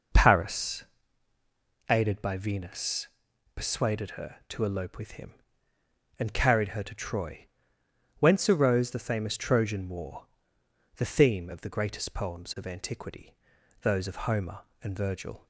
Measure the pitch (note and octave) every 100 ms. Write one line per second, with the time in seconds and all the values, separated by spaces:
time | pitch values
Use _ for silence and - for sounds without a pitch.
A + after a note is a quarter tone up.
0 | _ - - F#2 F2 - - - - _
1 | _ _ _ _ _ _ _ _ - A2+
2 | G#2+ G2+ G2+ F#2+ G#2 G2 E2+ - - -
3 | - _ _ _ _ - - - A#2 G#2+
4 | G2+ - D2+ - _ - G#2 G2 F2+ -
5 | A2 - - - _ _ _ _ _ _
6 | _ _ A2 - C3+ A2+ G2+ G#2+ G2 -
7 | - G#2+ E2 - - _ _ _ _ _
8 | _ _ D3+ F#3+ - E3+ C3 B2 B2 A#2+
9 | - A2+ G#2+ - - B2 G#2+ G#2 F#2 F2
10 | C#2+ - _ _ _ _ _ _ _ -
11 | A#2+ - C3+ G2 F2 E2 G#2 - G#2 -
12 | - - F#2+ F2 E2+ - F#2+ F2 - -
13 | - - - _ _ _ _ _ A2 F#2+
14 | F#2+ - - A2 F2 F#2+ - _ G#2+ F#2+
15 | G2 F#2 - -